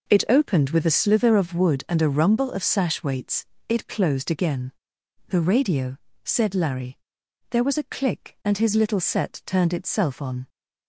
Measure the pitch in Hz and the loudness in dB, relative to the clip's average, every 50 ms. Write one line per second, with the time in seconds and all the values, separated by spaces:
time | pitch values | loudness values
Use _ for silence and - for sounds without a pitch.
0 | _ _ 208 196 - - 247 294 302 - - 160 139 135 156 165 156 165 - - | _ _ 2 2 4 4 2 2 2 4 2 2 2 2 0 0 2 2 0 0
1 | - 208 208 214 240 233 220 208 180 170 175 170 185 175 143 135 - - 175 160 | 2 2 2 4 4 4 2 2 0 0 -2 0 2 2 0 -2 -2 -2 0 0
2 | 160 151 135 143 160 190 220 214 269 262 - 190 - - - 156 - 160 - - | 2 2 2 2 4 4 2 2 0 -4 -4 -6 -4 -2 -2 0 0 -2 -4 -4
3 | - 143 135 131 - - - - - _ - - _ - 226 226 - - - - | -4 -4 -4 -4 -6 -6 -8 -8 -8 _ -20 -20 _ -4 -4 -4 -4 -6 -2 0
4 | 196 156 139 135 - - 160 - 185 160 143 127 127 127 _ _ _ _ _ _ | 0 0 0 -2 -2 -4 -2 -2 0 -2 -2 -4 -6 -8 _ _ _ _ _ _
5 | _ _ _ _ - - - 175 160 170 202 262 262 208 160 135 131 127 131 - | _ _ _ _ -8 -2 -2 0 2 2 2 2 2 0 0 -2 -2 -4 -8 -10
6 | _ - - _ _ - - - 226 202 190 190 170 143 131 127 127 127 - _ | _ -20 -20 _ _ -4 -2 0 0 0 0 -2 -2 -2 -2 -4 -6 -8 -12 _
7 | _ _ _ _ _ _ _ _ _ _ - 240 240 277 269 302 285 _ - - | _ _ _ _ _ _ _ _ _ _ -2 -2 0 0 -2 -4 -6 _ -6 -2
8 | 277 247 151 _ _ - _ _ _ 202 208 - 220 220 196 220 214 - 220 185 | -2 -2 -2 _ _ -20 _ _ _ -2 0 2 0 2 2 2 2 2 0 -2
9 | - - - 196 143 - - - _ - - 185 180 165 175 175 - - - 226 | -2 -2 -2 -2 -2 -2 -6 -18 _ -2 0 2 2 2 0 -2 -6 -4 -2 0
10 | 185 143 135 - 143 131 127 127 131 _ _ _ _ _ _ _ _ | -2 -2 -2 -4 -6 -6 -6 -6 -8 _ _ _ _ _ _ _ _